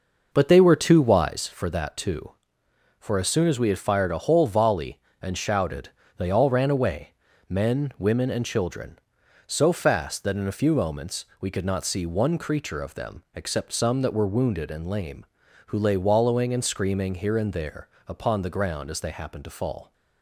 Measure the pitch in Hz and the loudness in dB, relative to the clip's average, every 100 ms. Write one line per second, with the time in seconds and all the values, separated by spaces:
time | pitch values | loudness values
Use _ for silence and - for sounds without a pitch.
0 | _ _ _ 139 139 180 180 160 - 170 | _ _ _ 0 8 8 8 6 8 6
1 | 120 95 78 - - - 92 87 76 - | 8 4 4 -4 -12 -6 -4 -4 -6 -6
2 | - 78 - _ _ _ _ _ _ _ | -6 -6 -10 _ _ _ _ _ _ _
3 | - 98 90 156 170 123 117 92 - 98 | -4 -2 0 2 2 2 0 0 0 0
4 | 92 80 - 165 135 101 113 95 65 - | 0 -2 2 4 4 4 2 2 -4 -10
5 | _ _ 92 87 - 101 90 - - _ | _ _ -8 -6 -2 0 -2 -6 -12 _
6 | _ - 90 101 139 123 139 139 117 73 | _ -6 0 2 4 2 2 0 0 -2
7 | - _ _ _ _ 92 110 131 143 - | -14 _ _ _ _ 0 0 0 -4 -2
8 | 98 120 127 117 117 113 87 - 60 - | 0 0 -2 -4 -2 -2 -4 -6 -14 -16
9 | _ _ _ _ _ - 156 170 151 104 | _ _ _ _ _ 2 2 4 2 2
10 | 71 - 101 98 98 - 147 151 85 71 | -2 -6 -4 -2 -4 0 0 2 0 -4
11 | 80 - - _ 95 - 90 92 - 101 | -10 -12 -14 _ -6 -4 -4 -4 -4 -6
12 | 85 85 131 170 - 151 - 76 71 - | -4 -2 0 -2 -4 -4 -4 -8 -8 -10
13 | 58 50 _ - - 107 - - 117 131 | -12 -12 _ -14 -6 -6 -4 -2 -2 0
14 | 131 110 101 110 131 90 76 78 85 104 | 0 0 0 2 0 -2 -6 -8 -6 -6
15 | 80 67 - _ _ - - 104 104 95 | -6 -12 -20 _ _ -20 -6 -2 0 2
16 | 95 107 120 120 123 123 - - 95 98 | 4 4 4 0 0 -2 -4 -2 -2 0
17 | 95 90 104 110 107 90 76 - - _ | -2 -4 -2 -2 -2 -4 -8 -10 -20 _
18 | - 85 123 104 90 90 98 76 71 80 | -16 -4 -2 -2 -2 -2 -2 -4 -8 -8
19 | 82 - 78 - 71 - 85 - - _ | -8 -8 -10 -12 -16 -8 -8 -8 -14 _
20 | _ _ | _ _